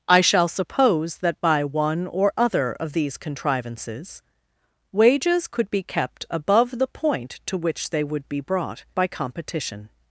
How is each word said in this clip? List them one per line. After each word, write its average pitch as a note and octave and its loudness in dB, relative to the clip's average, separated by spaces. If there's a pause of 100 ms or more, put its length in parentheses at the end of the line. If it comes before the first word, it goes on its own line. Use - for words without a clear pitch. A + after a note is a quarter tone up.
I F3+ 8
shall F3 4
suppose E3+ 0
that E3+ -2
by D#3 2
one D3+ -2
or F#3+ 0
other D#3 0
of D3+ -8
these D3 -2
contrivances B2+ -6 (720)
wages C#4 4
could - -2
be G3 -2
kept - -4
above A3 2
the C4 0
point - -4
to F#3+ -4
which E3 -4
they D3+ 0
would D3 -4
be C#3+ -4
brought C#3 -4 (100)
by F#3 2
competition. B2+ -6 (200)